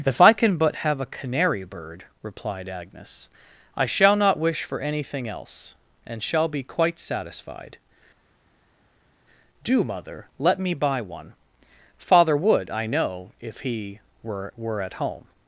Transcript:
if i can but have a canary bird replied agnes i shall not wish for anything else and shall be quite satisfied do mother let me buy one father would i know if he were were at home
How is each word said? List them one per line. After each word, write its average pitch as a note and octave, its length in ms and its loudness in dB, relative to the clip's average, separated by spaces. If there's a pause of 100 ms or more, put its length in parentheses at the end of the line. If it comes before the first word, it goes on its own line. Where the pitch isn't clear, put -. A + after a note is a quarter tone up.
if - 160 4
i G3+ 120 12
can G#3 240 2
but D#3 200 2
have D3 220 0
a C3+ 60 -2
canary C3 580 -2
bird F2 420 -12 (180)
replied G2+ 440 -6
agnes - 640 -10 (480)
i C3 80 2
shall G3 300 4
not G3+ 240 4
wish D#3+ 240 0
for - 160 -6
anything D3 480 -4
else - 480 -8 (320)
and A2+ 160 -8
shall D#3+ 240 0
be D3 160 -4
quite E3 340 -2
satisfied E2 800 -8 (1900)
do A#3+ 180 4
mother F2+ 460 -6 (100)
let F#3 220 2
me F3+ 140 -2
buy C#3 260 0
one E2+ 360 -10 (600)
father E3 400 6
would D3 340 2
i A2 160 -4
know A2 540 -2
if A#2 220 -10
he G#2+ 400 -4 (240)
were G2 320 -6
were A2 260 -4
at F#2+ 120 -6
home F2+ 340 -6 (200)